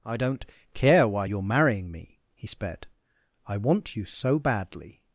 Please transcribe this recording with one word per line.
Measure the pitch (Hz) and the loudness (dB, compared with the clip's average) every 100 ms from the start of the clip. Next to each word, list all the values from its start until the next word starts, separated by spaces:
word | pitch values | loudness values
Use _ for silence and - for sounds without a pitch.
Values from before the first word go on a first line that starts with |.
'I | 113 117 | -6 -2
don't | 127 135 - _ _ | -2 -4 -10 _ _
care | - 131 175 117 | 2 6 6 6
why | 101 | 0
you're | 98 101 | -2 -4
marrying | 98 127 156 101 90 | 0 2 2 2 -6
me,' | 82 85 _ _ | -12 -16 _ _
he | _ 107 | _ -10
sped. | - 95 - - _ _ _ _ _ - | -6 -8 -10 -18 _ _ _ _ _ -8
'I | 101 | -2
want | 117 202 - 113 | 2 0 0 -8
you | 95 | -6
so | - 127 151 | -2 0 0
badly.' | 143 110 92 73 76 - _ | 0 -2 -6 -12 -16 -20 _